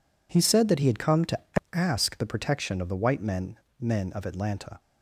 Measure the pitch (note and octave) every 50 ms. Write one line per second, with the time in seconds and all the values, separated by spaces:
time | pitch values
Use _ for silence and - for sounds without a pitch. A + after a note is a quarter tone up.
0 | _ _ _ _ _ _ - F3 E3+ - - A3 A#3 G#3 F3 C#3 C#3+ C3 A2 -
1 | - - D#3 D#3+ E3 - - - _ _ _ - _ _ - E3+ F3+ F#3 C3+ G2
2 | - - - _ A#2 G#2 - G#2 - - D3 C#3+ - - G2+ F#2 F2+ F2 F#2+ F#2
3 | G#2 B2 C#3 - F#2+ G#2+ F#2 F2+ F#2 F#2+ A2 _ _ _ _ _ A#2+ A#2 A2+ G#2
4 | F#2+ F#2 - G#2 - G2 E2+ F#2 G2+ G#2+ G2+ F#2+ - - - - _ _ _ _